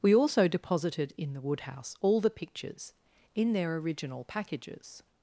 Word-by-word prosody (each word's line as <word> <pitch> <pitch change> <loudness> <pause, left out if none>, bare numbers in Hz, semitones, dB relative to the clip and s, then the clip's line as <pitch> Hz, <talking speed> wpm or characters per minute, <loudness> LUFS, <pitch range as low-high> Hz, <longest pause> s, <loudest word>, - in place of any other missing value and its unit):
We 200 +1 +9
also 245 -6 +7
deposited 170 -5 -1
in 150 -4 -5
the 135 - -9
woodhouse 135 -3 -5
all 210 +3 +5
the 220 0 +4
pictures, - - -10 0.4
in 225 +1 +3
their 170 -5 0
original 150 -5 -5
packages. 210 - -8
170 Hz, 150 wpm, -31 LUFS, 145-210 Hz, 0.4 s, We